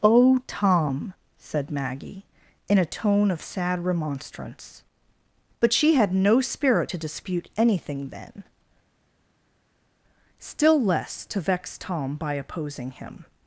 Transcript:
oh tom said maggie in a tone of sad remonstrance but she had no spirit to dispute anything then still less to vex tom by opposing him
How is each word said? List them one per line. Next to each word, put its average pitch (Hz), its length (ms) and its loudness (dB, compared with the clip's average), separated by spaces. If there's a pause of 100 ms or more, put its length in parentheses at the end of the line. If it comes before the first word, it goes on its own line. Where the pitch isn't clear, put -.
oh 247 440 6
tom 175 640 0 (260)
said 147 300 -4
maggie 139 540 -6 (440)
in 202 120 4
a 175 80 2
tone 202 420 0
of 170 100 -2
sad 180 460 -6
remonstrance 147 960 -6 (760)
but - 120 4
she 311 220 4
had 220 180 4
no 196 300 4
spirit 220 480 0
to 165 100 -6
dispute 175 580 -6
anything 147 540 0
then - 340 -14 (2000)
still 302 420 2
less 165 440 -2
to - 120 -6
vex 180 380 -4
tom 147 400 -4
by 151 160 -6
opposing 143 580 -8
him - 340 -16 (220)